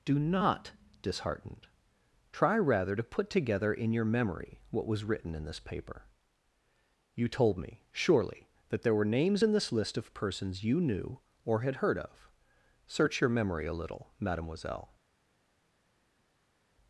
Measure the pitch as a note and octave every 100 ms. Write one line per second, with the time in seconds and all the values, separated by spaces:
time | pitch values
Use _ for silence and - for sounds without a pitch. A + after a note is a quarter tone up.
0 | - C#3+ D3+ F#3+ G3 - - - - -
1 | G2+ - E2+ - - - - _ _ _
2 | _ _ _ - D#3+ A3 D#3+ G#2 F#2 G2+
3 | - - G3+ G3 A#2+ G2 G#2+ - A2+ A2+
4 | A2 A#2+ A2+ D#2+ - - - A#2 - G#2+
5 | G#2 G#2+ E2+ D#2+ D#2 - - D#2+ - -
6 | - _ _ _ _ _ _ _ _ _
7 | _ - A#2 - A#2 F#2 C#2+ - _ -
8 | - C#3+ F#2 - - _ _ G#2+ A#2+ G#2+
9 | G#2 A#2 F3 G3+ A3 G#3 - A#2 G2+ -
10 | - - G2+ - G2 F#2 G#2+ D#3 E3 F#2
11 | - B2+ _ _ - A2 C3 B2+ G3+ F#2
12 | - - - _ _ _ _ _ _ -
13 | D3+ - C3 A#2 G2+ E2 D#2+ E2 E2+ G1+
14 | - _ G2 E2+ E2 D#2+ - A1+ - _
15 | _ _ _ _ _ _ _ _ _ _
16 | _ _ _ _ _ _ _ _